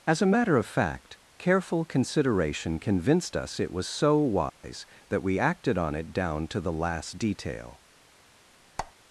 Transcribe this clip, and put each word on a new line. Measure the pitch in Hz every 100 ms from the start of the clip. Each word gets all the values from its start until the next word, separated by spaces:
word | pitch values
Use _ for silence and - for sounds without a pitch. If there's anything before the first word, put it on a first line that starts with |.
| -
As | 180
a | 190
matter | 233 233 135
of |
fact | 98 - 92 65 - - _ _
careful | 180 190 - 170
consideration | 165 135 120 156 135 98 78 76 87 80
convinced | - 95 87 175 - 80
us | 65 -
it | 101
was | 90 90
so | - 147 151
wise | 147 95 69 - 64 - - - _
that | 98
we | 95 95
acted | 131 180 - 92
on | 80
it | 76 80
down | - 90 78 80
to | -
the | 85
last | 80 82 82 - 92
detail. | 113 95 87 58 60 60 _ _ _ _ _ _ _ _ _ - - _ _